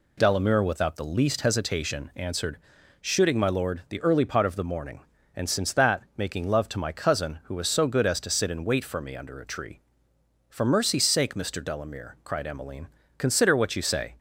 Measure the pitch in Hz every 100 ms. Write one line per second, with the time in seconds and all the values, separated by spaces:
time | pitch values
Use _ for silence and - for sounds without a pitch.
0 | _ - 107 98 101 107 92 82 85 -
1 | 76 95 143 - 127 110 - 87 76 73
2 | 69 - 90 82 85 71 _ _ _ _
3 | - - 175 120 98 92 90 87 - 101
4 | 165 156 127 117 101 92 87 85 73 58
5 | _ _ _ - 90 - 90 - 127 98
6 | - - 101 95 87 110 110 101 78 -
7 | 165 123 82 80 - 90 85 - 147 127
8 | 104 87 98 - 92 82 85 131 - 85
9 | 69 65 - 65 - - - - _ _
10 | _ _ _ _ _ - 117 185 233 147
11 | - - 127 101 90 87 78 76 76 71
12 | 58 - - 82 73 69 67 69 82 _
13 | _ _ 135 - 214 139 110 - - 78
14 | 57 -